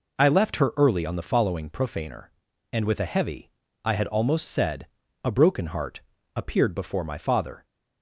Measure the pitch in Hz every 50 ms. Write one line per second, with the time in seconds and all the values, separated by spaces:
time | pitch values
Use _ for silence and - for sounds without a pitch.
0 | _ _ _ - 143 143 147 185 214 - - - 143 123 - - 143 135 98 90
1 | 80 80 87 87 85 - 135 120 110 95 87 85 78 78 - - 131 123 - 85
2 | 78 76 60 55 - _ _ _ _ _ _ _ _ _ - 117 107 104 107 -
3 | 92 85 - 185 165 98 73 - - _ _ _ _ _ _ _ - 110 107 95
4 | 104 - 107 107 113 123 156 160 - - - - 104 82 73 67 - _ _ _
5 | _ _ _ _ - 127 104 123 151 185 - - 87 76 76 80 73 65 - -
6 | _ _ _ _ _ _ _ 117 - - - 135 139 104 85 101 92 - - 95
7 | 85 78 76 - - - 123 110 82 65 - - _ _ _ _ _ _ _ _